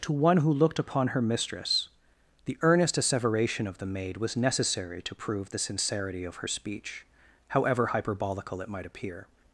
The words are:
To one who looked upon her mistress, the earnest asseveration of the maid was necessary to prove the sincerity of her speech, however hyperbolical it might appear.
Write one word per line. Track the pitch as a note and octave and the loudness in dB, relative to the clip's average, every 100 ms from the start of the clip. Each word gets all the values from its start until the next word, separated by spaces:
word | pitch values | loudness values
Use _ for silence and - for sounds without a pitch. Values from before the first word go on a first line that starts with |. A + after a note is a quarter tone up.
To | - | -2
one | D3 D#3+ F3+ | 4 6 6
who | D3+ | 4
looked | C#3 D#3+ - | 4 4 2
upon | - C#3 B2+ | -2 0 0
her | C3+ | 2
mistress, | A2+ A2+ - F2 - - - _ _ _ _ _ | 0 0 -2 -6 0 0 0 _ _ _ _ _
the | - C3+ | -8 2
earnest | D#3+ F3 E3 - | 6 6 4 2
asseveration | - C3 A#2 A2 A2+ - G#2 | 2 2 2 2 0 0 -4
of | F#2 | -4
the | |
maid | G2 F#2+ F#2 F#2+ | -6 -6 -6 -4
was | A2 | -4
necessary | A#2 B2+ - B2 - F2+ F2 | 0 2 2 0 -2 -6 -8
to | - | -10
prove | - - G#2 G2 | -8 -4 -4 -4
the | G#2 | -6
sincerity | - G2+ - G#2 F#2+ F#2 | -4 -2 -2 -2 -4 -6
of | F2+ - | -8 -6
her | - | -6
speech, | - G#2+ G#2 - - - _ - _ _ | -6 -6 -8 -10 -14 -18 _ -20 _ _
however | C#3 C3 B2 A2+ | 0 2 2 2
hyperbolical | A2+ A2 G2 G2+ F#2+ - F#2 | 0 -2 -2 -2 -4 -6 -8
it | F#2+ | -6
might | G2+ F2+ | -8 -10
appear. | - G2+ F2 - _ _ | -10 -10 -10 -16 _ _